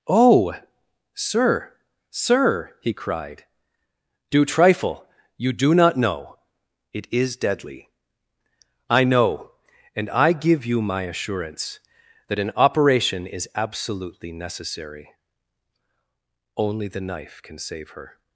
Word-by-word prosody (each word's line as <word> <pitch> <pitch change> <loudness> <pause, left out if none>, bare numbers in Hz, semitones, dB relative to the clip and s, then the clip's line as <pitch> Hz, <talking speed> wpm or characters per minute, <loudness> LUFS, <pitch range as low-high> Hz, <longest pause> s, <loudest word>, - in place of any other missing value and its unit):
"Oh! 235 +5 +6 0.6
sir, 250 - 0 0.4
sir!" 255 +2 +1
he - - -2
cried. - - -8 0.8
"Do 145 0 +4
trifle. 175 +5 +3 0.3
You 130 +2 -2
do 140 +6 +3
not 170 -3 +6
know. 100 - -2 0.6
It - - -9
is 125 +1 0
deadly. 100 -6 -5 1.0
I 130 +2 +5
know, 125 -1 +2 0.4
and 105 -1 -5
I 145 +10 +4
give 160 -4 +1
you 120 -1 -1
my 95 -3 -3
assurance 85 -2 -7 0.5
that 105 - -3
an 100 +2 -2
operation 130 -11 +3
is 90 -1 -7
absolutely 100 -5 -6
necessary. 80 -3 -10 1.4
Only 105 0 -3
the 95 0 -9
knife 90 -5 -11
can - - -18
save 75 -1 -10
her." - - -18
115 Hz, 110 wpm, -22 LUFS, 95-145 Hz, 1.4 s, Oh